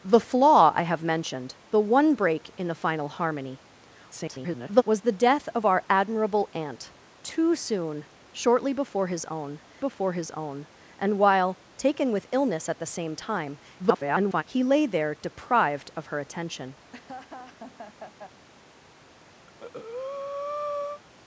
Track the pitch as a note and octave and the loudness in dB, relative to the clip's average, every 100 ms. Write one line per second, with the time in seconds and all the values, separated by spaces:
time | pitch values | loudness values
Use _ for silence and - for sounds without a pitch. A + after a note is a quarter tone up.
0 | F#3+ A3+ - B3+ C#4 C#4 D#3 - E3+ D#3+ | 6 4 4 4 8 8 8 6 0 -2
1 | D#3+ D#3+ D#3+ C3 B2+ - - G#3+ G#3 B3+ | 0 -2 -2 -8 -10 -16 0 0 4 4
2 | D4+ C#4+ F#3 D#3 - - F3+ D#3+ E3+ D#3+ | 4 4 2 0 -6 -8 -6 -2 -2 -2
3 | D3 - E3 D3+ C3+ C3+ - - - - | -6 -4 -4 -4 -8 -14 -20 -20 -20 -20
4 | - - D#3+ C3 D3+ C#3 A#2+ G2+ - G#3+ | -20 -12 -10 -8 -8 -8 2 2 2 0
5 | A#3 F#3+ A#3+ C#4+ - A#3+ G#3 F#3 - G3 | 0 2 2 2 -2 0 2 0 2 2
6 | G3 A3 G#3+ G#3 G3+ E3 D3+ A#2 - - | 2 -2 0 0 -2 -6 -8 -10 -16 -20
7 | - - - - E4 E4 - G#3 D#3+ D3+ | -20 -18 -8 -2 0 0 -2 -4 -2 -6
8 | - - - - B3 A#3+ C4+ B3+ C#4 G3 | -10 -20 -18 -2 2 2 2 -4 -4 -2
9 | F#3 F3 - D#3+ C#3+ D3+ - - C4+ - | -2 -4 -6 -8 -8 -12 -16 -8 -8 -2
10 | F#3+ F3 E3 - D#3 C#3 D3 - - - | -2 -2 -6 -8 -8 -10 -14 -20 -20 -4
11 | G3+ G3+ G3+ F#3+ F#3 F#3 - - C4+ D4+ | -2 4 6 6 2 -2 -14 0 0 2
12 | C4+ G3+ - B3+ C#4 D#3+ - D#3 E3 - | 0 0 0 0 0 0 -4 -6 -6 -6
13 | E3 D#3 - G#3 C#3+ C#3+ - - F#3 - | -6 -8 -6 -4 -6 -10 -18 0 0 2
14 | - D#3+ G3+ F3 - B3+ B3+ C#4+ D4 F3+ | 0 0 2 0 -2 -2 2 2 2 0
15 | D3+ D3+ E3+ - - A#3 D#3+ C#3+ - - | -2 -4 -10 -12 0 2 2 0 -8 -12
16 | - D3 C#3+ F3+ E3 - C3 - - - | -8 -8 -6 -8 -10 -10 -14 -16 -20 -20
17 | - C4 C4 C4+ B3+ - A3+ - G#3 - | -16 -16 -16 -18 -18 -18 -20 -18 -20 -16
18 | G#3 - G3+ - - - - - - - | -20 -18 -20 -20 -20 -20 -20 -20 -20 -20
19 | - - - - - - A#4+ - A4 A#4+ | -20 -20 -20 -20 -20 -20 -16 -14 -12 -12
20 | C5+ C#5 C#5 C#5+ C#5+ D5 D5 C#5+ C#5+ D5 | -10 -10 -10 -8 -8 -6 -6 -6 -8 -10
21 | - - | -18 -20